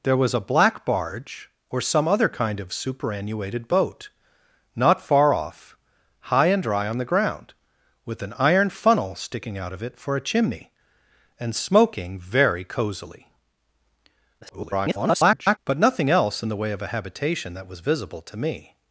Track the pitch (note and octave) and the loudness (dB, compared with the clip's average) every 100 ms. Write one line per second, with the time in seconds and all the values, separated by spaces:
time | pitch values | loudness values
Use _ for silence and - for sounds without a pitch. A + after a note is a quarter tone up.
0 | C3+ C3 B2+ A#2 G2 C#3 G#3 - - G2+ | 2 2 2 0 2 4 4 2 -2 -2
1 | E2 G2+ C#3 - - _ _ B2+ - D#3 | -2 -8 -12 -16 -18 _ _ -6 0 0
2 | D#3 G#3 G#3+ - A2 G#2 F2+ - C3+ C3 | 2 2 0 0 -2 -2 -8 -8 -8 -4
3 | B2 G2+ G2+ A2 G2 A#2+ A2+ F#3 C3+ - | -4 -4 -4 -4 -4 -6 0 0 0 -4
4 | - _ _ _ _ _ _ - C3 E3+ | -20 _ _ _ _ _ _ 2 4 4
5 | - C#3+ D3 G2+ D#2 - - _ _ _ | 2 4 6 2 -2 -10 -20 _ _ _
6 | _ _ - B2+ D#3+ G3 C3+ G2+ G#2 A#2+ | _ _ 0 2 4 2 0 0 0 -4
7 | B2 F#3 G3+ E2 - _ _ _ _ _ | 0 0 0 -4 -14 _ _ _ _ _
8 | - A2+ G2+ A#2 C#3 F#3 G3+ - A3 G#3+ | -10 -8 -8 0 4 4 2 2 2 4
9 | F#2+ F#2 - A#2 A#2+ G2 F2+ F2+ A#2+ - | 0 -8 -8 -8 -6 -6 -6 -6 -10 -8
10 | - C#3 - A3+ G#3 G3 - _ _ _ | -4 -4 0 0 0 -2 -12 _ _ _
11 | _ _ _ _ A#2+ A2 - G3+ A3+ - | _ _ _ _ -6 -6 2 4 4 0
12 | F2+ F#2+ F2+ A#2+ C3+ F2+ F#2 - G#2+ G2 | -8 -10 -2 2 4 2 -4 -2 -2 -4
13 | - - _ _ _ _ _ _ _ _ | -12 -18 _ _ _ _ _ _ _ _
14 | _ _ _ _ - - - G2 G2 - | _ _ _ _ -18 -12 -4 0 0 0
15 | F3+ F#3+ E3+ D#3+ - G#3+ - C#3 A3+ B3+ | 0 4 4 2 0 -2 -2 2 2 2
16 | C#3 F3 G#2 - A2 G#2 G#2+ G2+ G2 A2+ | 2 4 2 -2 -4 -2 -2 -4 -4 -6
17 | F#2+ - D3 E3+ F2+ F2+ F#2 F2+ G#2 D#3 | -6 -6 -4 -4 -8 -10 -12 -6 -2 -2
18 | F#2 E2+ - G#2+ D3+ F#2 C#2+ _ _ | -4 -12 -10 -6 -4 -6 -12 _ _